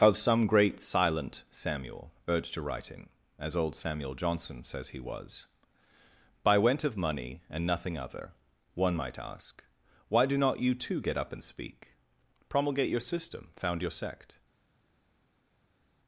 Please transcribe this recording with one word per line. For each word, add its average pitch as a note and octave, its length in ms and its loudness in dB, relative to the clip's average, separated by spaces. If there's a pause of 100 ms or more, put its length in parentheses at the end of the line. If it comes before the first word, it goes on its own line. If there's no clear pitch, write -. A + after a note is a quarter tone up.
Of G#2+ 160 8
some A#2 300 4
great G#2 340 6
silent D#2+ 680 0
Samuel, C2 600 -6 (160)
urged E2+ 280 0
to D#2+ 80 -4
writing, A1+ 460 -8 (280)
as D#2 180 -4
old D#2+ 200 0
Samuel D2 400 -4
Johnson E2 480 -2
says - 260 -6
he C2+ 100 -10
was, A1+ 460 -10 (960)
by G#2 160 6
went A#2+ 260 4
of A#2+ 140 -2
money C#2+ 540 -4
and E2 160 -2
nothing E2+ 320 -2
other, G#1 340 -10 (400)
one F2+ 220 2
might C2+ 240 -4
ask, G#1 440 -10 (460)
"Why A#2 160 6
do C#3 140 0
not C#3 200 2
you B2+ 140 2
too C#3 280 -2
get D2+ 160 0
up C#2+ 140 -4
and - 120 -8
speak; - 540 -10 (520)
promulgate C#3 420 2
your A2+ 120 2
system, - 560 -6
found F2 240 -2
your E2+ 80 0
sect?" - 500 -6 (1700)